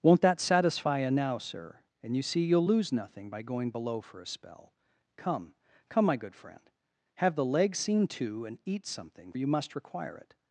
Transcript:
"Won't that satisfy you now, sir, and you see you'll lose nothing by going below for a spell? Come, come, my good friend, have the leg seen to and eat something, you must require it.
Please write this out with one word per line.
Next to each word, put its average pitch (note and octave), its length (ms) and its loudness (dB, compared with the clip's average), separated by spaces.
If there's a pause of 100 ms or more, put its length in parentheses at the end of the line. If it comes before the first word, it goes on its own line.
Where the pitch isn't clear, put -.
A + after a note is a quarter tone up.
"Won't F3 180 10
that F3+ 180 4
satisfy E3 600 2
you C3 120 0
now, C3+ 260 0
sir, - 420 -12 (220)
and A#2 140 -6
you C3 60 0
see E3+ 220 -2
you'll E3+ 240 4
lose G#3+ 260 2
nothing G2+ 380 -6
by G#2+ 120 -10
going B2 280 -4
below A#2 320 -4
for F#2 200 -18
a F2+ 40 -18
spell? - 480 -16 (440)
Come, C3 380 -6 (340)
come, A3 160 2
my D#3+ 100 4
good G#2+ 200 -12
friend, - 340 -20 (460)
have F3+ 200 0
the C#3+ 100 0
leg E3+ 300 2
seen G#3 320 2
to A2+ 380 -6
and A2 200 -12
eat G3 200 -6
something, E2+ 520 -14
you C3 100 -2
must D3 280 -2
require - 420 -10
it. - 180 -20 (160)